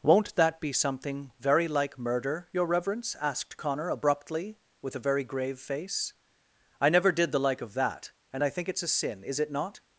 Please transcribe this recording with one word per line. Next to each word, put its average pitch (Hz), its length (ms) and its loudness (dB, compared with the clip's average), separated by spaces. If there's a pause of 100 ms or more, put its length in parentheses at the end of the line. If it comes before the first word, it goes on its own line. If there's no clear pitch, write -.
"Won't 190 320 4
that 160 240 2
be 147 140 -4
something 139 640 -4
very 143 280 4
like 143 320 -2
murder, 123 520 -2
your 180 140 0
reverence?" 180 560 -2
asked 147 340 -4
Connor, 151 340 -2
abruptly, 160 680 0 (240)
with 135 140 -6
a 131 40 -4
very 139 240 2
grave 131 360 -4
face. - 540 -6 (680)
"I 143 100 4
never 175 220 6
did 165 200 2
the 139 80 2
like 135 220 2
of 110 140 -10
that, 120 360 -2 (220)
and 135 100 0
I 147 60 4
think 175 220 -4
it's - 120 -4
a 170 60 -4
sin, 101 360 -4
is 131 160 -4
it 151 120 0
not?" 160 300 -4 (160)